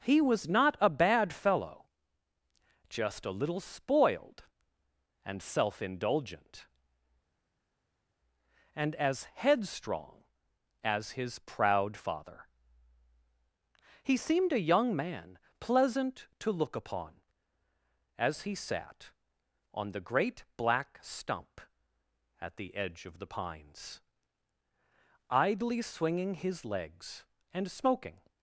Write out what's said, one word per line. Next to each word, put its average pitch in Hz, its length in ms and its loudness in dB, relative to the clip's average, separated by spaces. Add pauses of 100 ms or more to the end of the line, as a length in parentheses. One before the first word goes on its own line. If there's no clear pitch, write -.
He 294 180 4
was 247 300 2
not 254 320 4
a 202 80 6
bad 185 420 4
fellow, 143 580 0 (1000)
just 107 340 -4
a 98 140 -4
little 160 220 -2
spoiled - 840 2 (800)
and 95 200 -8
self 113 400 -2
indulgent, 104 840 -4 (2000)
and 151 200 -2
as 139 280 -2
headstrong 190 1000 -2 (580)
as 107 340 -2
his 123 220 -6
proud 101 580 2
father. - 540 -8 (1500)
He 262 140 2
seemed 339 340 2
a 269 80 2
young 196 340 4
man 143 460 -6 (220)
pleasant 262 680 2 (120)
to 220 120 -2
look 160 240 0
upon, 85 460 -8 (960)
as 135 240 0
he 202 140 -6
sat - 580 -8 (600)
on 104 200 -6
the 95 80 -4
great 139 420 -2 (140)
black 120 440 0
stump - 600 -10 (800)
at 85 160 -12
the 98 180 -10
edge 92 300 -6
of 85 140 -14
the 92 80 -10
pines 78 760 -10 (1300)
idly 202 520 2
swinging 180 500 -2
his 175 320 -6
legs 90 640 -8 (260)
and 185 180 -4
smoking. - 460 -2 (260)